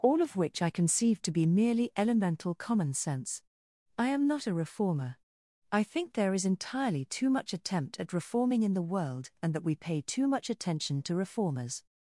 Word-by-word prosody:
All 270 +7 +6
of 335 -10 +1
which 175 -1 0
I 170 - +2
conceive 200 +7 +4
to 180 - -1
be 165 -1 +3
merely 230 +7 +4
elemental 195 -5 +1
common 180 -7 0
sense. 135 -4 -2 0.6
I 235 - +3
am 280 +1 +2
not 290 -3 +1
a 210 - +1
reformer. 160 - -2 0.5
I 205 +1 +4
think 335 - -4
there 200 -4 +2
is 190 -1 +1
entirely 190 - -1
too 260 - 0
much 265 -5 +1
attempt 175 -5 -3
at 165 - -6
reforming 235 +7 +1
in 200 -2 +2
the 190 - 0
world 165 -8 -4
and 165 -1 +1
that 155 - -4
we 160 -2 +1
pay 160 -1 -4
too 265 - 0
much 265 -2 0
attention 155 -10 -2
to 175 - -3
reformers. 175 - -2
185 Hz, 190 wpm, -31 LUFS, 160-235 Hz, 0.6 s, All